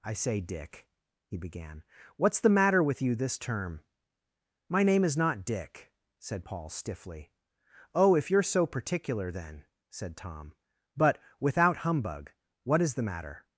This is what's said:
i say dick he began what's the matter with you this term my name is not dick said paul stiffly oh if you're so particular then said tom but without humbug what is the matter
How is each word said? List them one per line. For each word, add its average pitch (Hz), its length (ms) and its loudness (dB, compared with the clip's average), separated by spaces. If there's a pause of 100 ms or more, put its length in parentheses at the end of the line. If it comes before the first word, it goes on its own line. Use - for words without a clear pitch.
i 110 100 -6
say 107 280 -2
dick 85 480 -12 (380)
he 95 100 -8
began 82 460 -12 (340)
what's 196 220 2
the 226 100 6
matter 196 320 6
with 143 200 2
you 127 140 2
this 123 220 -4
term 92 440 -6 (840)
my 190 160 2
name 196 200 4
is 156 120 2
not 147 300 2
dick - 480 -8 (260)
said 98 260 -8
paul 82 260 -10
stiffly 85 600 -10 (640)
oh 185 220 6
if 151 140 0
you're 196 140 4
so 175 220 2
particular 120 680 -4
then 78 340 -12 (240)
said 85 260 -10
tom 78 400 -14 (400)
but 151 240 2 (200)
without 170 380 2
humbug 95 540 -4 (320)
what 151 180 2
is 156 140 0
the 127 80 -2
matter 85 420 -8 (120)